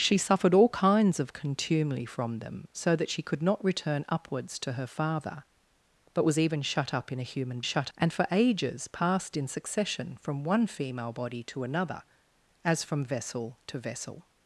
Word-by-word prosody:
She 205 - +6
suffered 190 -1 +5
all 220 +5 +10
kinds 195 -4 +5
of 145 - -2
contumely 145 -3 -1
from 115 -1 -4
them, 165 +9 -11
so 175 -5 +3
that 165 - -1
she - - -2
could 160 0 -4
not 200 +4 +2
return 150 -6 0
upwards 160 -5 -4
to 135 - -4
her 130 +1 -5
father, 155 +3 -3 0.7
but - - +3
was 160 -1 +4
even 160 -2 +2
shut 135 +1 0
up 130 -2 -3
in 130 - -5
a - - -4
human 125 0 -5
shut, 135 +2 0
and 165 0 +2
for - - +1
ages 220 +1 +2
passed 180 +1 0
in 145 -3 -2
succession 195 +9 -3
from 145 -1 -5
one 215 +6 +4
female 125 - -6
body 120 0 -6
to 130 - -7
another, 170 +9 -3 0.6
as 165 -2 +2
from 145 -4 -3
vessel 120 0 -5
to - - -8
vessel. - - -9
155 Hz, 185 wpm, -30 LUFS, 130-180 Hz, 0.7 s, all